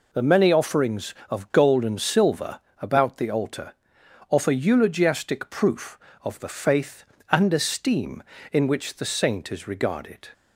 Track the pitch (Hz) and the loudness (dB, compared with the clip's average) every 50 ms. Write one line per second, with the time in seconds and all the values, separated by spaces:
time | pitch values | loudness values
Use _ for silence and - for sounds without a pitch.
0 | _ _ _ 127 120 143 175 196 196 180 165 156 151 - - 151 139 113 107 101 | _ _ _ -2 4 4 6 6 6 6 4 4 2 0 0 0 0 0 -2 -6
1 | - - - - - _ 113 101 95 _ - 156 147 143 135 127 117 110 104 95 | -8 -12 -16 -18 -10 _ -8 -8 -8 _ 4 4 4 6 4 2 0 -2 -4 -4
2 | - - - 220 220 160 95 82 85 - - - _ _ _ _ - 104 135 139 | -4 0 2 2 2 2 0 -2 -8 -12 -12 -16 _ _ _ _ -6 0 2 2
3 | 135 131 - - 123 110 107 110 104 - - - - - _ _ _ _ _ _ | 2 2 -2 -6 -6 -4 -2 -4 -4 -6 -10 -14 -14 -14 _ _ _ _ _ _
4 | _ _ - - - _ 151 143 - 160 139 131 135 196 247 254 233 208 156 175 | _ _ -20 -20 -4 _ 0 2 2 2 0 2 2 4 4 4 4 2 2 2
5 | 175 165 143 - - - 143 - - _ - - - 165 113 - - - - _ | 2 2 2 -2 -6 -6 -6 -8 -8 _ -4 0 0 0 0 -2 -10 -18 -20 _
6 | - - - _ - 104 - - - 87 - - - 151 143 143 139 - - - | -20 -20 -20 _ -10 -10 -10 -10 -14 -14 -12 -2 0 0 0 0 -2 -6 -16 -20
7 | - _ _ _ _ - - 160 202 196 165 151 - - - - - 269 240 151 | -20 _ _ _ _ 0 2 2 4 2 2 0 -2 -4 -6 -4 -2 -2 -2 -2
8 | 95 69 - - - - - - - - - 147 143 131 147 139 - - - - | -2 -6 -10 -14 -16 -20 -20 -20 -16 -2 0 0 2 2 0 -2 -4 -12 -10 -10
9 | - - - - - 143 107 92 - - 98 90 - - 101 95 127 101 85 76 | -8 -6 -4 -2 -2 -2 -2 -4 -6 -10 -10 -10 -8 -10 -4 -2 -2 -2 -2 -6
10 | - - 92 _ - - - _ _ _ _ | -10 -14 -18 _ -20 -20 -20 _ _ _ _